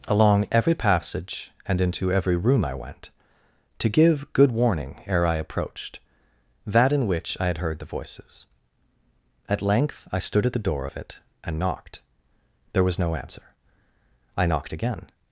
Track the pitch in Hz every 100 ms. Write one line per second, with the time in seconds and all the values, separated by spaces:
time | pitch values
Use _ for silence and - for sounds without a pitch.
0 | - 104 107 101 104 117 135 165 107 90
1 | - 87 92 - - _ - 92 90 -
2 | 92 95 90 87 104 135 71 65 62 -
3 | - _ _ _ _ _ _ _ 113 123
4 | 165 147 139 - 139 113 120 85 67 71
5 | - 90 85 80 78 - 80 - - -
6 | _ _ _ _ _ _ - 107 131 143
7 | 113 85 - - 92 82 82 78 71 71
8 | 67 - - - - _ _ _ _ _
9 | _ _ _ _ - 101 101 107 147 -
10 | - 95 - 107 113 - 95 71 67 -
11 | - - _ _ - 80 90 71 - -
12 | _ _ _ _ _ _ _ 95 92 87
13 | 85 80 64 - _ _ _ _ _ _
14 | _ _ _ - 87 78 - 78 117 104
15 | - _ _